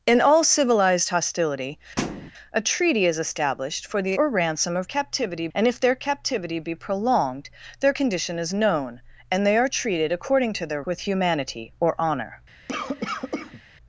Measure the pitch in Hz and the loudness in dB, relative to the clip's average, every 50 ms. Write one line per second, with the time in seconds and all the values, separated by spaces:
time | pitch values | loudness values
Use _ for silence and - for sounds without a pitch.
0 | _ - 233 247 - 277 302 330 311 - - 302 285 240 233 208 190 185 180 175 | _ 4 4 6 6 6 6 6 6 4 2 2 4 4 4 4 4 4 4 2
1 | - - 185 170 160 - - 180 170 151 143 131 127 135 151 - - - - - | 0 0 -2 -2 -2 -2 -2 -2 -2 -2 -2 -4 -8 -10 -10 -14 -18 -8 -6 -6
2 | - - - - - - - - - - - - 214 - - - 349 339 277 214 | -6 -4 -8 -12 -14 -16 -18 -20 -20 -4 -4 -2 -2 -2 -2 0 2 2 2 4
3 | 185 175 160 160 160 - - - 151 139 127 120 135 135 - - - - - 202 | 2 2 2 0 -4 -4 -2 -2 0 0 0 -2 -4 -6 -6 -8 -8 -4 -4 -2
4 | 185 190 190 202 302 302 240 190 170 165 160 151 - 175 170 180 185 - - 285 | 0 0 0 2 0 2 2 0 0 0 0 -2 -2 -2 -2 -4 -4 -2 -4 -4
5 | 277 - - - 254 190 - - 165 165 - 196 214 247 240 - - 240 262 262 | -4 -4 -4 -4 -4 -4 -4 -6 -6 -4 -2 2 2 2 2 2 2 2 2 0
6 | - 277 285 285 - - 269 214 175 165 165 165 156 170 165 - - - 196 196 | -2 -4 -4 -4 -4 -4 -4 -4 -4 -4 -6 -6 -6 -6 -8 -8 -4 -4 -4 -2
7 | 214 247 254 202 147 131 127 139 - - - - - - - - - 277 277 - | 2 2 4 4 2 0 -4 -8 -12 -16 -20 -20 -20 -20 -6 2 2 2 2 2
8 | 285 247 190 165 - - 170 170 170 160 190 202 220 208 175 151 135 123 117 123 | 0 0 0 -2 -2 -4 -4 -4 -4 -2 0 2 2 2 2 2 -2 -4 -10 -14
9 | - - - - - - 185 190 202 202 208 226 247 269 - - - 240 185 160 | -20 -20 -20 -20 -4 -2 0 2 4 4 4 4 2 2 0 -2 -2 -2 0 0
10 | 156 147 175 175 - - 269 269 254 226 202 - 175 151 151 147 135 - - - | 2 0 0 -4 0 2 2 2 2 0 -2 -4 -6 -4 -4 -4 -4 -4 -6 -4
11 | - 202 196 190 185 175 165 147 131 - - 117 113 - - - 170 165 - - | -2 -2 0 2 2 2 2 0 -2 -6 -8 -12 -14 -14 -4 0 0 0 2 0
12 | 165 160 151 127 110 92 - - - - - - - - - - - - 277 - | 0 0 0 -2 -4 -8 -12 -18 -20 -20 -20 -20 -10 -8 -8 -8 -6 -8 -6 -6
13 | - - 1077 - - - - - - - - - - - - - - | -6 -6 -6 -8 -6 -8 -8 -8 -8 -12 -18 -20 -20 -20 -20 -20 -20